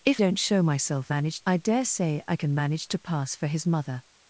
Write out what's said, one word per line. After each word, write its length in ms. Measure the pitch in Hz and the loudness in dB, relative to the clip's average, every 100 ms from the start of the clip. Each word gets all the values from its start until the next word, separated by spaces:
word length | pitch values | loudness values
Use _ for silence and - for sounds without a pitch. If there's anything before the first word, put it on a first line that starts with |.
If 200 | - | 2
don't 240 | 269 190 190 | 4 2 2
show 240 | - 196 | 2 4
myself 500 | 165 143 - 143 131 | 4 2 0 -4 -2
manage, 320 | 147 151 - - | -2 -2 -2 -2
I 120 | 180 | 0
dare 280 | 220 233 254 | 0 0 0
say 380 | - 170 147 - | -2 0 -2 -4
I 80 | 170 | -2
can 200 | 151 143 | 0 0
manage 320 | 147 160 - | 0 -2 -4
to 100 | 185 | -8
pass 380 | - 160 135 - | -4 -4 -4 -4
for 100 | 151 | -4
his 220 | 156 175 | -2 0
mother." 360 | 160 143 127 _ _ | -2 -2 -8 _ _